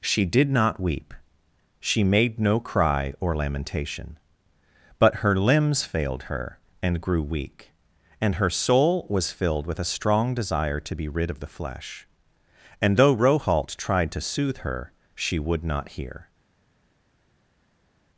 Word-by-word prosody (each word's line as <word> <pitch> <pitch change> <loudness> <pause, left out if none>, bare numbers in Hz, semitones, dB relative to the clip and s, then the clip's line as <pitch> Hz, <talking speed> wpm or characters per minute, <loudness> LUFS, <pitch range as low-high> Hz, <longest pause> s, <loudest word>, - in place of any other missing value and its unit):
She 105 - +2
did 130 - +4
not 110 -6 +2
weep: 85 -7 -4 0.7
she 110 - +1
made 110 +4 +3
no 110 +1 +3
cry 70 -10 0
or 85 -3 -1
lamentation, 75 +2 -5 0.8
but - - +6
her 100 -1 +2
limbs 140 +8 +3
failed 70 -4 -4
her - - -7 0.2
and 85 -2 -1
grew 85 -1 0
weak, 75 -2 -7 0.5
and 105 -3 +1
her 100 -3 +2
soul 135 - +3
was 95 -3 0
filled 80 -4 -2
with 85 -1 -5
a 90 - -3
strong 105 +7 +1
desire 80 -10 -2
to 75 - -8
be 75 -1 -6
rid 85 +3 -3
of - - -9
the - - -9
flesh, - - -11 0.7
and 100 -1 +3
though 140 +1 +8
Rohalt 135 +5 +2
tried - - 0
to - - -5
soothe 135 -2 -2
her 65 -2 -7 0.2
she - - -2
would 80 +2 -2
not 70 -3 -4
hear. 70 -4 -12
90 Hz, 145 wpm, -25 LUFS, 75-115 Hz, 0.8 s, though